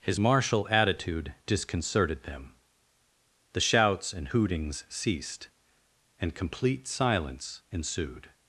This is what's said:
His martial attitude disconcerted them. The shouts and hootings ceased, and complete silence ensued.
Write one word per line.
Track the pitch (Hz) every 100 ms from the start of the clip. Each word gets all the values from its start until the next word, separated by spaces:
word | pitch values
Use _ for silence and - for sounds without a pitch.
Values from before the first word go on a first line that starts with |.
His | - 92
martial | 110 135 120 110 -
attitude | 110 104 87 - 82 80 -
disconcerted | - 104 - 90 - 110 82 80
them. | - 67 65 _ _ _ _ _ _ _ _ _ _
The | 117
shouts | - 117 107 95 -
and | 90 71
hootings | 120 101 85 76 73 -
ceased, | - 117 78 - - - _ _ _ _ _ _ _
and | 85
complete | - 80 - 127 131 -
silence | - 127 101 71 65 - - _
ensued. | 85 76 - 73 - - _